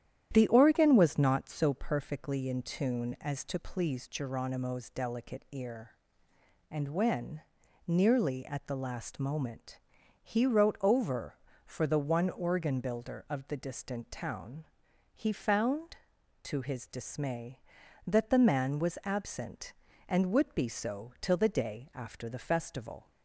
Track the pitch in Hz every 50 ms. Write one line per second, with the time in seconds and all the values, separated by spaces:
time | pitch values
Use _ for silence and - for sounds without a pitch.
0 | _ _ _ _ _ _ - 220 220 - 226 247 277 311 302 - 311 302 277 220
1 | 175 151 - - 143 135 131 135 - - - - 160 147 135 _ - - 147 147
2 | - - 147 - - - 139 135 131 131 127 127 123 - - - 143 131 123 120
3 | 120 120 120 _ - 143 143 135 - - - 170 - - - 185 175 160 135 123
4 | - - - - 143 131 131 127 127 131 131 127 127 127 127 127 120 - _ -
5 | 131 123 120 120 - - 143 - - _ - 135 127 123 117 113 110 - _ _
6 | _ _ _ _ _ _ _ _ _ _ _ _ _ _ - 151 143 139 147 180
7 | 220 240 180 120 120 120 143 156 _ _ _ _ _ _ _ _ _ - 170 175
8 | 190 220 247 262 196 139 131 131 131 - 143 139 _ - 143 135 131 127 123 117
9 | - - - - 139 139 147 156 135 117 113 - _ - - _ _ _ _ _
10 | _ _ _ _ _ - - 226 247 269 233 208 208 214 208 - - 196 233 269
11 | 233 151 127 120 90 73 - _ _ _ - _ _ - - - 165 139 156 151
12 | 143 143 165 165 175 185 - - 180 170 180 180 156 151 135 127 120 127 120 120
13 | 120 - 117 117 - _ 156 135 135 - 151 131 - 139 127 - - - 127 117
14 | 117 _ - - - 156 120 95 85 107 135 160 156 _ _ _ _ _ _ _
15 | _ _ _ _ - 214 208 - - - 202 208 220 247 277 311 330 - - -
16 | _ _ _ _ _ _ _ _ _ - - 139 120 139 135 123 - _ - 127
17 | - - - - 143 135 123 120 117 120 131 _ _ _ - - - - - -
18 | - - 180 220 220 - - 254 254 214 143 131 127 135 143 147 165 175 - -
19 | - 202 196 208 196 - - - 120 - - _ - - - _ _ _ - _
20 | _ - 185 180 190 180 190 269 302 - - - 131 117 - - - 110 104 101
21 | 110 123 - - - - 180 170 214 220 - 135 113 113 104 113 127 - _ 135
22 | 117 104 - - - 117 117 - - - 170 165 - - - 139 107 - 87 -
23 | - _ _ _